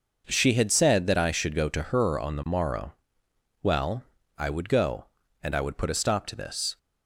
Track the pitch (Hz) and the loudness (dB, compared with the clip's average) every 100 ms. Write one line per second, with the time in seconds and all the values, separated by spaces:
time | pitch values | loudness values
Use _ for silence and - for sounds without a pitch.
0 | _ _ - - 135 117 107 - 160 104 | _ _ -4 2 2 4 2 4 6 4
1 | 90 87 85 78 85 76 76 82 76 127 | 4 2 2 0 -2 0 0 -2 -2 0
2 | 107 69 73 73 80 90 80 58 - _ | 2 0 -2 -4 -2 -2 0 -2 -8 _
3 | _ _ _ _ _ _ 104 76 71 120 | _ _ _ _ _ _ 2 2 0 -4
4 | - _ _ - 73 76 85 127 80 57 | -8 _ _ -6 -4 -4 0 2 2 -2
5 | - _ _ _ 76 73 69 - 78 78 | -12 _ _ _ -4 -2 -2 -4 -4 -2
6 | - 104 - - - - - - _ _ | 0 -2 -4 -12 -10 -6 -6 -8 _ _